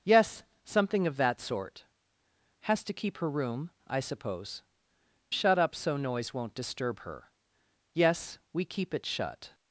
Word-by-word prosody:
Yes, 220 +1 +7 0.2
something 200 -2 +3
of 145 -4 -3
that 125 -5 +3
sort."" - - -6 0.8
Has 215 -1 +2
to 205 - -5
keep 205 0 -4
her 165 -2 -1
room, 145 +2 -3 0.2
I 135 - 0
suppose?"« 110 -6 -6 0.7
Shut 190 -2 +5
up 165 -2 +4
so 160 -4 -1
noise 125 -4 -2
won't 120 -4 -5
disturb 125 -1 -4
her?" - - -12 0.6
"Yes, 170 0 +4
we 175 +3 0
keep 185 0 -4
it - - -3
shut." - - -4
155 Hz, 150 wpm, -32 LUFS, 125-185 Hz, 0.8 s, Yes